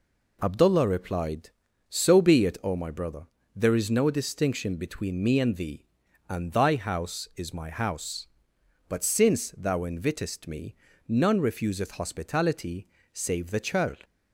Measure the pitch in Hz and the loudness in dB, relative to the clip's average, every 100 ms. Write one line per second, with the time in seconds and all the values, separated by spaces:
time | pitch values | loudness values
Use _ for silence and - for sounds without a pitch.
0 | _ _ _ _ 98 101 180 180 117 92 | _ _ _ _ -4 4 4 6 2 0
1 | - 92 82 78 - _ _ _ _ - | -2 -4 -2 -6 -12 _ _ _ _ -2
2 | - 185 175 147 92 - 98 90 85 80 | 6 6 8 6 4 0 -4 -4 -4 -6
3 | 85 76 82 _ _ 101 113 113 107 117 | -8 -8 -18 _ _ 2 4 4 2 2
4 | 147 147 - - 147 120 104 87 87 - | 2 0 -6 -2 -2 0 -4 -4 -6 -4
5 | 98 90 107 135 123 90 82 71 _ _ | -4 0 2 4 2 0 -6 -8 _ _
6 | _ _ - 90 87 113 143 147 110 87 | _ _ -8 -6 -2 2 2 2 -2 -4
7 | 87 - - - 82 85 80 82 110 80 | -4 -10 -12 -10 -10 -10 -10 -4 -4 -4
8 | - - - _ _ _ _ _ _ 92 | -8 -12 -14 _ _ _ _ _ _ -4
9 | - - 220 135 - - 98 90 87 85 | -2 4 4 4 -2 -6 -2 -2 -2 -2
10 | 120 151 90 - - 78 90 - _ _ | -4 -2 -8 -8 -10 -10 -12 -16 _ _
11 | - 113 180 214 131 - 107 95 95 - | -2 2 4 2 0 0 -4 -2 -6 -6
12 | 87 - 82 151 170 - 87 90 - _ | -8 -8 -4 0 0 -2 -6 -10 -12 _
13 | _ - - 87 87 107 - 190 151 67 | _ -10 -4 -4 -2 -4 -2 -2 -2 -4
14 | - _ _ | -20 _ _